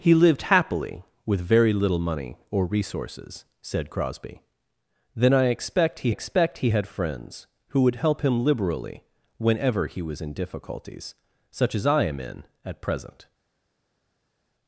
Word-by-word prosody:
"He 170 -2 +7
lived 165 -3 +6
happily 90 - +2 0.2
with 95 -5 -1
very 115 +1 +6
little 100 -4 +1
money 75 -7 -4
or 100 -3 0
resources," 105 +2 -5 0.2
said - - -5
Crosby. - - -6 0.7
"Then 125 +3 +5
I 130 -2 +5
expect 165 +7 0
he 120 -3 0
expect 165 - 0
he 120 -3 +1
had 105 -2 0
friends 75 -10 -7 0.2
who 135 -1 +2
would 125 -1 +4
help 150 +2 0
him 120 -3 +2
liberally 105 - -1 0.3
whenever 115 0 +1
he 90 - -8
was 80 +1 -7
in 75 -2 -7
difficulties, - - -9 0.3
such - - -1
as 100 - -2
I 145 +1 +4
am 70 -3 -5
in 65 - -10 0.2
at - - -10
present." - - -7
110 Hz, 145 wpm, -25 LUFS, 90-135 Hz, 0.7 s, He